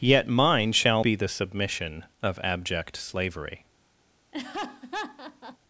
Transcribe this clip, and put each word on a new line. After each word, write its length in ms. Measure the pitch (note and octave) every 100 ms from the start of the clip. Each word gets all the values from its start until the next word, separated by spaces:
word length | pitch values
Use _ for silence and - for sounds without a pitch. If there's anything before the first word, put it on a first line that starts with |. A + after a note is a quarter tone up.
Yet 240 | B2 C3+ B2
mine 440 | A#2+ D3+ C#3+ G#2+
shall 320 | A2 B2 A2
be 140 | A2+
the 140 | G#2 F#2+
submission 720 | - F#2+ G2+ G2 - E2 D#2 - _
of 160 | G2+ F2+
abject 540 | F#2 F2+ F2 E2+ - -
slavery. 680 | - F#2+ F#2 E2 D2 - _ _ _ _ _ _ _ D4+ B3+ G4 - - B3+ G4+ - - C#4 _ B3+ B3+